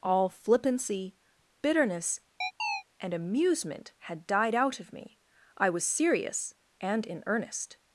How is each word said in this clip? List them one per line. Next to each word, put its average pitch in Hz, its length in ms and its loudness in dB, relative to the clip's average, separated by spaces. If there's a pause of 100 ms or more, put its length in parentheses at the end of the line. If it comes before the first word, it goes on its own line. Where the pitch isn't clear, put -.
All 190 260 2
flippancy, 226 840 0 (480)
bitterness, 269 580 0 (800)
and 180 120 -4
amusement 185 880 2
had - 260 -10
died 220 280 2
out 254 260 2
of 180 120 -14
me; - 280 -18 (380)
I 190 120 4
was 170 140 -2
serious - 720 0 (260)
and 214 260 -2
in - 200 -10
earnest. - 520 -6 (160)